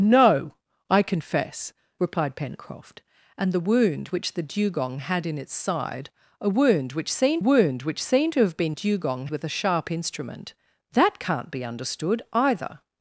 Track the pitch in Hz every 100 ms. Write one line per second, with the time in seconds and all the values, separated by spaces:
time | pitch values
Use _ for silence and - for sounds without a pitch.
0 | 202 254 240 143 147 _ _ _ _ 196
1 | 196 170 - 151 - - - _ _ _
2 | 175 - 143 - 143 - - - - -
3 | _ _ _ - 185 180 170 240 220 135
4 | 143 175 - - 147 208 208 170 127 135
5 | 135 180 165 151 131 - - 165 - 127
6 | 139 _ _ _ 208 202 277 175 131 143
7 | - - 262 330 214 277 170 127 139 -
8 | - 254 320 285 202 160 165 151 208 208
9 | 151 127 139 151 160 - 202 175 - 165
10 | 165 - 123 - - _ _ _ _ 240
11 | 392 - - 139 165 135 123 117 131 -
12 | 160 226 - 226 269 214 - 151 _ _